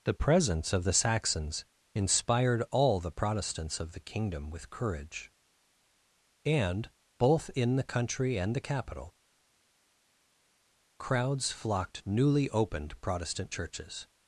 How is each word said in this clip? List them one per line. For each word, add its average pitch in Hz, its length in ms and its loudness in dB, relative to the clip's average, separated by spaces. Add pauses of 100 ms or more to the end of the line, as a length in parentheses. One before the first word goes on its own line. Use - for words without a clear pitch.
The 113 120 0
presence 135 580 4
of 92 120 2
the 92 100 2
Saxons 92 720 0 (280)
inspired 117 760 2
all 117 300 4
the 85 100 -4
Protestants 98 680 -2
of 80 100 -6
the - 80 -12
kingdom 82 500 -4
with 82 200 -12
courage; 80 600 -6 (1160)
and, 113 440 0 (280)
both 147 380 4
in 123 220 2
the 135 60 0
country 123 540 -2
and 98 180 0
the 127 60 -2
capital, 98 540 -8 (1800)
crowds 131 540 -2
flocked 95 520 -4
newly 139 460 4
opened 82 500 -2
Protestant 95 520 -4
churches. - 580 -10 (200)